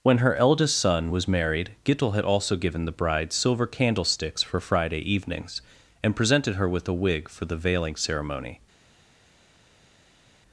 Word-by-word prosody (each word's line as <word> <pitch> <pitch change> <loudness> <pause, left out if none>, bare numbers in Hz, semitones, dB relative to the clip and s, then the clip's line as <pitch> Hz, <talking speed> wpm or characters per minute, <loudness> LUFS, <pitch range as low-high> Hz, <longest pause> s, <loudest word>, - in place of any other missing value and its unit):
When 130 -1 +6
her 130 +2 +3
eldest 150 +3 +4
son 85 -3 +1
was 90 +1 -1
married, 85 +2 -1
Gittel 140 -4 +1
had 105 0 0
also 100 +1 +1
given 85 -2 -3
the 80 - -6
bride 80 -1 -2
silver 120 -1 +2
candlesticks 115 -9 0
for - - -2
Friday 80 -5 -1
evenings, 100 +1 -4 0.4
and 105 -1 +1
presented 120 +1 +3
her 95 -1 0
with 90 -1 -3
a 95 - -1
wig 90 -4 -1
for - - -10
the 85 0 -6
Veiling 85 -2 -1
Ceremony. 75 -6 -4
95 Hz, 155 wpm, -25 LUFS, 80-115 Hz, 0.4 s, When